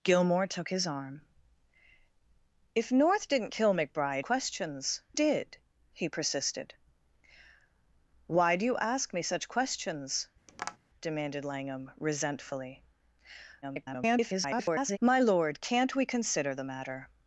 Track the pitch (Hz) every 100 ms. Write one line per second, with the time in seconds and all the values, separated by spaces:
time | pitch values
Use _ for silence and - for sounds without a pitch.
0 | - 180 180 175 190 180 170 185 180 143
1 | 135 143 - _ _ _ _ _ - -
2 | _ _ _ _ _ _ _ 226 226 254
3 | 311 415 - 277 202 - 220 180 147 160
4 | 143 139 139 - - - 165 139 - -
5 | _ - 302 185 - - _ _ _ -
6 | 165 - 156 143 - - - - _ _
7 | _ _ _ - - - _ _ _ _
8 | _ _ - 165 170 180 233 - 220 269
9 | - 175 160 170 - 233 269 - - 156
10 | 135 - - _ - - - - _ _
11 | 165 156 147 143 143 139 135 131 131 -
12 | 151 147 151 143 - 135 131 135 _ _
13 | _ _ - - - - 139 139 - 127
14 | 226 240 233 190 143 233 208 165 277 196
15 | 240 262 240 185 156 - - 240 262 269
16 | 254 247 220 165 139 135 135 131 135 131
17 | 131 _